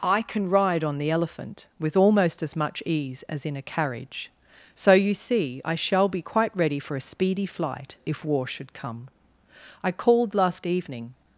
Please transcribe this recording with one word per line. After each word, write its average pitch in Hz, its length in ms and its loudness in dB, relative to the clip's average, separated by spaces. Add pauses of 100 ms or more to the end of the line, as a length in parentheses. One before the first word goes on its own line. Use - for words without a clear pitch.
I 196 200 2
can 202 260 -2
ride 185 340 2
on 147 140 -2
the 147 140 0
elephant - 560 -4 (120)
with 156 160 -2
almost 196 460 6
as 151 140 -6
much 151 320 -2
ease 143 420 -4
as 151 160 -6
in 147 100 -4
a 135 60 -8
carriage, 131 680 -6 (420)
so - 200 6
you 196 200 6
see 147 520 -2
I 165 100 -2
shall 190 320 2
be 180 160 -4
quite 220 340 0
ready 151 220 2
for 143 160 -8
a 131 60 -4
speedy 190 460 -2
flight 139 500 -6 (100)
if 156 180 -6
war 139 220 0
should - 260 -10
come. 120 360 -10 (720)
I 185 100 0
called 233 440 4
last 185 320 2
evening 135 480 -4 (220)